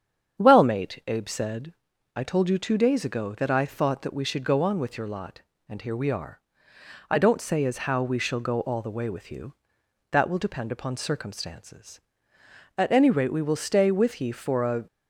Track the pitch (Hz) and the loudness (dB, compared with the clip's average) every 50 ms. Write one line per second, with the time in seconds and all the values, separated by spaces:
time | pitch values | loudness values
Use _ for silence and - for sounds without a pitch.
0 | _ _ _ _ _ _ _ - 202 262 277 240 151 120 107 98 92 - - - | _ _ _ _ _ _ _ 4 8 10 10 10 8 6 2 0 -4 -6 -10 -12
1 | _ - 113 113 104 - - - 113 107 110 117 135 165 _ _ _ _ _ _ | _ -4 -4 -4 -4 -6 -6 -6 -4 -4 -6 -8 -10 -12 _ _ _ _ _ _
2 | _ _ _ - 131 - - 185 185 175 190 185 - - 220 202 233 247 285 254 | _ _ _ -8 -8 -2 0 0 2 2 0 -2 0 -2 0 2 2 2 2 0
3 | - 127 - 117 107 101 104 - 135 135 135 131 139 143 - - 151 139 135 - | -4 -4 -4 -4 -6 -6 -6 -6 -2 0 0 0 0 -2 -2 -2 0 0 0 -2
4 | - 143 - 139 139 - - 143 127 147 139 139 165 196 208 180 131 117 - - | -6 -8 -6 -6 -6 -4 -6 -4 0 0 0 2 2 0 0 -2 -4 -6 -6 -10
5 | 113 104 104 98 95 - _ - _ _ _ _ _ - 110 101 - 117 113 117 | -8 -8 -8 -10 -10 -12 _ -20 _ _ _ _ _ -14 -14 -10 -6 -6 -6 -4
6 | 139 143 123 95 73 64 - _ _ _ _ _ _ _ _ - - - - - | -2 -2 -2 -4 -6 -12 -16 _ _ _ _ _ _ _ _ -20 -20 -20 -20 -20
7 | - _ - - 170 220 226 - - - 170 151 139 131 123 - - 139 135 127 | -4 _ 2 4 4 4 4 2 -2 -2 0 0 0 0 -2 -4 -4 -2 -2 -2
8 | 127 123 127 120 - - 127 120 120 123 120 120 - 131 123 113 104 110 104 117 | 0 0 -2 -2 -2 -2 -4 -4 -2 -2 -2 -2 -2 -2 -4 -4 -6 -6 -6 -6
9 | 120 113 95 82 - - 76 65 73 131 - _ _ _ _ _ _ _ _ _ | -6 -6 -6 -8 -12 -12 -12 -12 -12 -14 -16 _ _ _ _ _ _ _ _ _
10 | _ _ - 147 - - 175 180 - 202 - - 113 113 117 - - 135 127 - | _ _ 2 2 2 2 -2 -4 -4 -6 -6 -6 -6 -6 -8 -6 -6 -8 -6 -6
11 | - - 151 - - 104 - - - 82 82 - - - - - _ - - - | -4 -6 -6 -6 -6 -14 -12 -12 -12 -12 -14 -16 -18 -20 -20 -20 _ -20 -20 -20
12 | _ _ _ _ _ _ _ _ - - - - - _ _ - 190 - - 254 | _ _ _ _ _ _ _ _ -20 -20 -20 -20 -20 _ _ -2 0 4 6 6
13 | 285 277 190 143 131 127 - 156 151 147 156 147 - - - 202 196 196 196 185 | 6 6 6 4 0 0 0 -2 0 -2 -2 -2 -2 2 4 4 4 4 4 2
14 | 226 240 - - 135 120 117 - - - 135 123 123 120 120 117 110 - _ _ | 0 0 0 -6 -8 -8 -8 -6 -4 -2 0 0 0 0 -2 -4 -6 -10 _ _
15 | _ | _